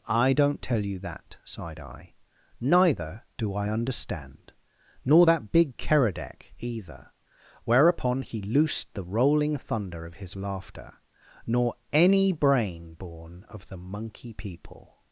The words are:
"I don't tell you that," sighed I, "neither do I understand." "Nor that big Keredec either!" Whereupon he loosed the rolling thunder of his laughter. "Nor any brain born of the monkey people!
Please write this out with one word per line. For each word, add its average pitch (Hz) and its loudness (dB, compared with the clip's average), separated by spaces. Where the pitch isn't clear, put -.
"I 123 2
don't 143 2
tell 110 0
you 98 -4
that," - -12
sighed 82 -8
I, 87 -14
"neither 120 2
do 104 -2
I 101 -2
understand." 107 -4
"Nor 160 8
that 156 2
big 165 2
Keredec 98 0
either!" 110 -8
Whereupon 131 4
he 110 -6
loosed 131 0
the 95 -4
rolling 143 2
thunder 90 -4
of 85 -12
his - -6
laughter. 98 -8
"Nor 120 0
any 196 4
brain 104 0
born 82 -12
of 104 -12
the 92 -10
monkey 104 -8
people! - -10